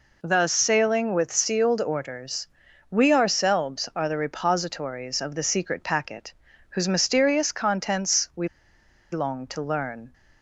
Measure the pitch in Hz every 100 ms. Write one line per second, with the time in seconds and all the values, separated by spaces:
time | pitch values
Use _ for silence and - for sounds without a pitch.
0 | _ _ 165 185 170 - - 220 220 226
1 | 226 180 165 - - 220 233 233 - 151
2 | 131 123 127 - - _ _ - _ 196
3 | 277 294 220 - 190 196 139 135 - 175
4 | 156 151 151 - 175 180 170 - 143 127
5 | 127 127 143 147 151 190 175 92 - 156
6 | - 110 - - _ _ _ - 185 185
7 | - 254 277 285 302 - 214 196 - 190
8 | 190 - - - 170 _ _ _ _ _
9 | _ 160 139 131 127 - 147 151 131 117
10 | 120 _ _ _